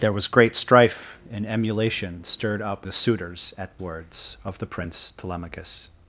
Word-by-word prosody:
There 110 - +4
was 100 -2 +1
great 115 -2 +6
strife 125 -2 +5
and 105 -1 -6
emulation 110 -5 -1
stirred 105 +3 -3
up 100 -2 -6
the 95 - -10
suitors 90 -6 0
at 95 0 -12
words 80 -2 -8
of - - -9
the - - -7
prince 85 -2 -5
Telemachus. 85 -3 -7
100 Hz, 160 wpm, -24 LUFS, 90-110 Hz, -, great